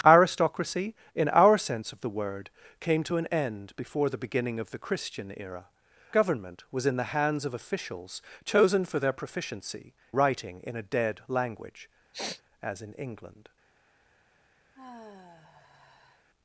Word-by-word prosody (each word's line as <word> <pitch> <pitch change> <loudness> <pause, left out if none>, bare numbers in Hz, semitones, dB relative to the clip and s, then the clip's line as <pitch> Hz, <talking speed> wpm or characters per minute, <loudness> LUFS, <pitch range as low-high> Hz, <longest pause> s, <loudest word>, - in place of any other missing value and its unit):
Aristocracy, 175 +4 +7 0.2
in 155 -2 +2
our 205 +7 +9
sense 115 -9 -4
of - - -19
the 125 - -3
word, 100 -2 -6 0.3
came 160 -1 +2
to 170 +2 -1
an 165 0 -1
end 110 - -3
before 140 +3 -1
the 130 - -6
beginning 120 -4 -2
of 110 - -7
the - - -9
Christian 100 - -5
era, 95 -3 -11 0.5
government 145 - +1
was 130 0 -3
in 130 -3 +2
the 125 - -2
hands 150 -1 +1
of 135 - -4
officials 115 - -7 0.2
chosen 190 0 +5
for 165 -4 -3
their 135 -1 +1
proficiency - - -8 0.2
writing 130 -10 +1
in 120 - -8
a 115 - -6
dead 110 +2 -1
language, 125 -5 -4 0.7
as 100 0 -7
in 105 -1 -13
England. 110 -5 -13
130 Hz, 135 wpm, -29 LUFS, 110-160 Hz, 0.7 s, our